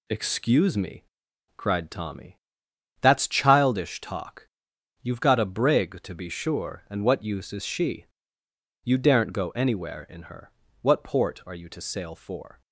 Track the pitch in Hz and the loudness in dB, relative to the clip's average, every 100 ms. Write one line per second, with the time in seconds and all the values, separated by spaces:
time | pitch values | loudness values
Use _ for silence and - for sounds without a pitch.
0 | _ 104 - - - 127 190 107 90 67 | _ -4 -2 -2 4 4 4 2 -2 -8
1 | _ _ _ _ _ - 101 87 82 98 | _ _ _ _ _ -6 -2 -2 -4 -8
2 | 82 - - - _ _ _ _ _ _ | -8 -8 -16 -20 _ _ _ _ _ _
3 | 131 139 - - 135 143 139 98 85 - | 4 4 2 2 6 8 6 2 -4 -10
4 | - 90 - - _ _ _ _ _ _ | -10 -10 -10 -18 _ _ _ _ _ _
5 | 123 120 147 120 101 95 131 139 90 90 | -6 0 2 4 2 0 2 2 0 -8
6 | - 85 87 - 160 139 80 - _ 101 | -12 -10 -8 -6 -2 -2 -4 -10 _ -2
7 | 104 135 107 98 - 101 - - 165 85 | 2 2 0 -4 -6 -8 -8 -4 -4 -4
8 | _ _ _ _ _ _ _ _ 120 131 | _ _ _ _ _ _ _ _ -2 2
9 | 143 127 98 98 90 120 131 104 82 78 | 4 4 2 -2 -4 0 0 0 -6 -10
10 | - 87 - - - _ _ _ 127 147 | -14 -16 -14 -16 -18 _ _ _ 0 0
11 | - 139 113 - - 87 85 - - 101 | 0 0 0 -2 -14 -14 -12 -10 -6 -6
12 | 85 82 - 87 - - _ | -8 -12 -10 -10 -12 -20 _